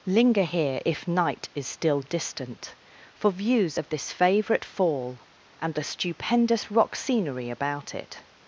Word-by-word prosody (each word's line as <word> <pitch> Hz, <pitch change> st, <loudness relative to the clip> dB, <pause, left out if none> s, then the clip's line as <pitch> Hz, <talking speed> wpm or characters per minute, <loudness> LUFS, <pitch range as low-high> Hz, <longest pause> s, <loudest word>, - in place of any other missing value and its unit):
Linger 215 Hz, 0 st, +5 dB
here 155 Hz, -6 st, 0 dB
if 165 Hz, +2 st, -2 dB
night 175 Hz, 0 st, 0 dB
is 140 Hz, -3 st, -5 dB
still 145 Hz, -4 st, 0 dB
distant, 135 Hz, -4 st, -6 dB, 0.4 s
for 210 Hz, -, +2 dB
views 200 Hz, -, +1 dB
of 150 Hz, -, -3 dB
this 155 Hz, -3 st, -4 dB
favorite 200 Hz, +5 st, +3 dB
fall 135 Hz, -9 st, -1 dB, 0.4 s
and 165 Hz, -1 st, -3 dB
the 150 Hz, -, -2 dB
stupendous 230 Hz, +9 st, 0 dB
rock 225 Hz, +1 st, +3 dB
scenery 145 Hz, -, -1 dB
about 145 Hz, +3 st, -4 dB
it. -, -, -10 dB
170 Hz, 140 wpm, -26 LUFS, 145-205 Hz, 0.4 s, Linger